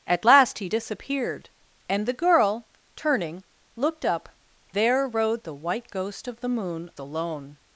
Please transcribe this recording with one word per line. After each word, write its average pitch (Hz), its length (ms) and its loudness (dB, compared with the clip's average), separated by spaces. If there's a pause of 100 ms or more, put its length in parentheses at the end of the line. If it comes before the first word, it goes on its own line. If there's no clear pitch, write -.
At 180 180 0
last 254 320 6
he 196 100 -6
disappeared; 214 840 -4 (400)
and 202 160 0
the 240 80 -2
girl, 240 560 2 (260)
turning, 185 480 -2 (320)
looked 294 300 -2
up, 170 240 0 (440)
there 247 340 2
rode 220 360 -2
the 147 120 -10
white 175 340 -4
ghost 196 380 -6
of 233 140 -10
the 247 80 -2
moon 175 500 -4
alone. 147 600 -6 (160)